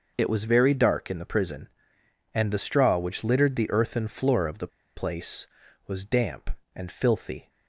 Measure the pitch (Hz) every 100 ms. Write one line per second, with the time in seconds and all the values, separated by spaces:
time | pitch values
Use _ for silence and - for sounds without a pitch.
0 | _ - 104 107 110 117 135 135 117 76
1 | - 90 85 107 90 71 71 _ _ _
2 | _ _ _ 113 107 101 - 143 127 90
3 | 90 - 110 131 143 127 110 107 117 120
4 | 110 - 131 117 80 101 90 _ _ -
5 | 90 85 - - - _ - _ - 95
6 | 98 123 104 65 - - _ - 92 -
7 | 123 110 - - _ _